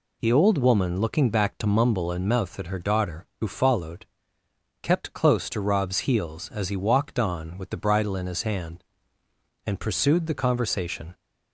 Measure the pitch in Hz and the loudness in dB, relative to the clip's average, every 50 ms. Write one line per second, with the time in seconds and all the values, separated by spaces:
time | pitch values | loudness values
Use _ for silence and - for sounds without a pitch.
0 | _ _ _ _ - 113 117 139 175 214 196 151 120 127 120 104 92 90 87 92 | _ _ _ _ 0 2 4 6 4 4 4 4 4 4 4 4 2 2 0 0
1 | 107 110 - 156 139 117 104 110 104 101 _ _ - 104 101 107 117 123 107 95 | 0 0 2 2 2 2 2 2 0 0 _ _ 0 2 4 4 4 2 2 0
2 | 85 87 87 90 92 101 120 123 98 - - - 85 82 98 90 87 98 104 110 | 0 -2 -2 -2 0 0 0 0 -2 -4 -6 -10 -8 -6 -6 -4 -2 0 0 0
3 | 107 92 78 82 - _ _ _ 113 101 - - 131 131 123 98 85 78 87 - | 0 -2 -6 -10 -12 _ _ _ -6 -6 -2 2 2 2 2 2 -2 -6 -10 -12
4 | - _ _ _ _ _ _ _ _ _ _ _ _ _ _ _ - - 175 - | -16 _ _ _ _ _ _ _ _ _ _ _ _ _ _ _ -2 -2 -2 -2
5 | - - _ - - 151 120 95 - - - 110 98 101 101 98 98 92 92 - | -2 -16 _ 2 4 4 4 4 0 -6 -6 -2 0 2 2 2 0 -2 -4 -4
6 | - - 127 107 87 78 78 95 - - - 107 98 90 98 95 95 104 120 143 | -2 0 0 0 0 -4 -8 -12 -14 -8 -6 -6 -4 -2 -2 -2 2 2 2 2
7 | 147 - _ - 113 95 90 80 80 80 87 92 95 - - 90 - 107 104 107 | 0 -2 _ -2 0 0 -2 -4 -6 -8 -8 -10 -8 -8 -8 -2 0 2 2 2
8 | 107 104 95 95 90 92 90 - - 110 107 95 85 82 82 - _ _ _ _ | 2 0 -2 -2 -4 -4 -4 -4 -4 -4 -4 -4 -6 -8 -10 -14 _ _ _ _
9 | _ _ _ _ _ _ _ _ _ _ _ _ _ 110 101 - - 110 95 - | _ _ _ _ _ _ _ _ _ _ _ _ _ -6 -4 -2 -4 -4 -4 0
10 | - 143 156 175 165 156 151 - - 127 123 120 120 - - 101 90 85 - - | 2 2 2 2 0 -2 -4 -2 -2 -2 0 0 -2 -2 -2 -4 -4 -6 -8 -10
11 | 85 85 - _ _ _ _ _ _ _ | -10 -14 -14 _ _ _ _ _ _ _